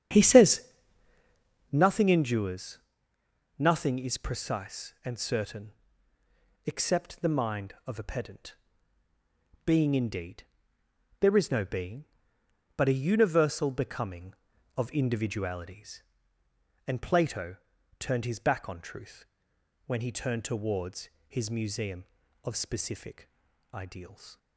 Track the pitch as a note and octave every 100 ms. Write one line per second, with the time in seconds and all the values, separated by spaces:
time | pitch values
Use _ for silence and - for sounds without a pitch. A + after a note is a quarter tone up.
0 | _ G#3 - B3+ G3+ - - _ _ _
1 | _ _ _ _ _ _ _ C#3 F#3+ -
2 | G3 F3 C3 A#2 G2 F#2 - - _ _
3 | _ _ _ _ _ - D3+ D#3+ C#3+ B2+
4 | B2+ - - A#2+ - A2 G2 - - _
5 | B2+ A#2 - A#2 G#2 G#2+ G#2 _ _ _
6 | _ _ _ _ _ _ - - - F3
7 | - - E3 D3 A2+ G#2 G2 - - A2+
8 | G#2 B2+ A#2 G2 - - _ _ _ _
9 | _ _ _ _ _ _ - D#3+ D3 C#3
10 | A#2 - F2 - _ _ _ _ _ _
11 | _ _ G3 G#3 - B2 F#2+ F#2+ F2+ A#2+
12 | - _ _ _ _ _ _ - C3+ C3+
13 | D3 A3 G#3 E3 D3+ - C#3+ C3 B2+ -
14 | G#2+ F2 F#2 - _ _ _ - A#2+ D3+
15 | B2+ A2+ G#2+ G#2 F#2 F2+ E2+ G2+ - -
16 | _ _ _ _ _ _ _ _ - B2+
17 | - F3 E3 G#2 F2 F#2 _ _ _ _
18 | - B2 A#2 A2 D3+ C3+ - E2+ - G2+
19 | G#2 - - _ _ _ _ _ - A#2+
20 | B2 - B2+ A#2 - A2+ G#2+ G2 F2+ -
21 | - _ _ C3 G#2+ A#2 A2 G#2 G#2 F2+
22 | F#2 _ _ _ - A2+ - A2 - A2+
23 | - - - _ _ _ _ G#2 F#2 F#2
24 | F2 G2+ - - _